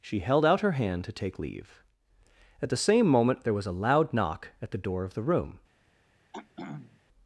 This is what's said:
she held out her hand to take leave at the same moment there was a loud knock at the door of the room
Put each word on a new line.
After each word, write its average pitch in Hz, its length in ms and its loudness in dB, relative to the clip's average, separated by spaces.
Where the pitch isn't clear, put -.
she 107 160 -6
held 139 260 2
out 185 160 4
her 208 100 0
hand 98 320 -2
to - 80 -10
take 95 260 -8
leave 50 460 -12
at 131 100 -6
the 123 80 0
same 226 280 4
moment 127 380 4
there 113 100 0
was 101 140 -2
a 90 100 -6
loud 135 360 2
knock 95 360 -2
at 110 80 -10
the 104 80 -6
door 92 240 -4
of 95 120 -8
the 107 80 -6
room 127 360 -2